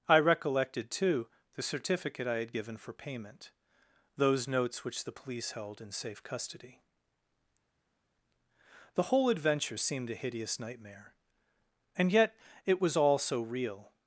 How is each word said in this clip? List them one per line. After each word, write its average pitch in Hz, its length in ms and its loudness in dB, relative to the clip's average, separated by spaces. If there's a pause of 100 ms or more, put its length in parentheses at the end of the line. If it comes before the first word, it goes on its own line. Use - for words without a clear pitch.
I 160 100 10
recollected, 135 720 2
too, 156 380 0 (280)
the 135 60 -8
certificate 143 640 -4
I 117 100 0
had 117 160 -6
given 113 260 -6
for - 160 -14
payment 120 580 -14 (680)
those 135 320 2
notes 127 340 0
which - 220 -6
the 117 80 -8
police 120 400 -8
held 107 280 -10
in 104 120 -14
safe 107 320 -8
custody. - 580 -12 (2000)
The 175 100 2
whole 262 240 2
adventure 151 480 0
seemed 127 320 -6
a 113 60 -6
hideous 113 460 -6
nightmare. 110 560 -14 (800)
And 180 160 2
yet 220 240 6 (280)
it 185 160 2
was 170 160 2
all 143 220 6
so 123 240 -2
real. 113 480 -4 (160)